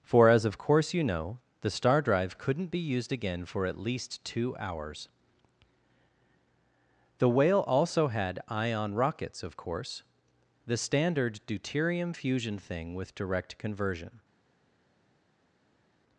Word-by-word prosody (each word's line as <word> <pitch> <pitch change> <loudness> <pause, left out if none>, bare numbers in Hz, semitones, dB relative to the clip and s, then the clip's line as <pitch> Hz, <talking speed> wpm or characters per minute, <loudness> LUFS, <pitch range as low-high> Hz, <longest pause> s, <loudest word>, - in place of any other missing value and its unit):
For, 115 -2 +9
as 115 -1 +7
of 110 - -1
course 155 +2 +4
you 175 -2 +2
know, 100 - -3 0.2
the 110 - 0
star 125 +7 +4
drive 95 - +1
couldn't 165 +6 -2
be 175 - -1
used 125 -7 -2
again 95 -9 -3
for 95 +3 -3
at 90 - -4
least 125 +2 -5
two 120 +3 -3
hours. 80 -7 -8 2.1
"The 125 - +6
Whale 155 +11 +5
also 160 +4 +3
had 100 -7 -3
ion 110 -2 -2
rockets 135 +7 -1
of - - -10
course, - - -7 0.6
the 120 0 -1
standard 130 -2 +1
deuterium 170 - -2
fusion 125 -8 -2
thing 85 -1 -9
with 95 0 -9
direct 90 -2 -4
conversion. 100 0 -5
115 Hz, 125 wpm, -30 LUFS, 95-140 Hz, 2.1 s, For